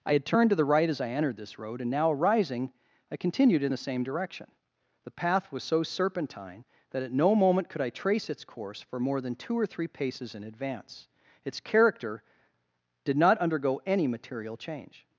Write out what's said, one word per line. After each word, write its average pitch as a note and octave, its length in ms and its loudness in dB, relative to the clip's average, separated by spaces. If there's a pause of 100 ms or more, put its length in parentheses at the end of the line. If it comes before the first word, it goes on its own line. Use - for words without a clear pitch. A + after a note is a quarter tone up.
I D3+ 80 2
had C#3+ 140 2
turned A#3 260 4
to G3+ 40 4
the D#3 100 4
right D#3 240 4
as C#3 120 -2
I A#2+ 80 -2
entered C3 280 -2
this G#2+ 220 -14
road, A#2 220 -8
and A#2+ 80 -2
now, D3+ 220 2
rising, C#3+ 600 0 (400)
I - 60 -10
continued F3+ 460 4
in C3+ 100 0
the C3 60 0
same B2+ 260 -4
direction. D3+ 440 -6 (560)
The - 80 -14
path F3+ 400 0
was C3+ 120 -6
so D#3+ 200 2
serpentine, B2+ 800 -4 (260)
that C3 120 -4
at B2 80 -8
no D#3 240 4
moment F#3 340 4
could - 120 -6
I B2+ 80 -2
trace G3+ 400 -2
its - 160 -8
course G#2 360 -12
for - 180 -10
more C3+ 200 0
than B2+ 160 -6
two A#3 240 -6
or A3 80 0
three E3 200 -6
paces B2+ 460 -6
in G#2 100 -12
advance. A2+ 640 -10 (340)
Its - 160 -8
character G3+ 640 2 (800)
did C#3 140 0
not F3+ 220 6
undergo D3 460 0
any F#3+ 220 2
material A2+ 500 -6
change. - 480 -14 (140)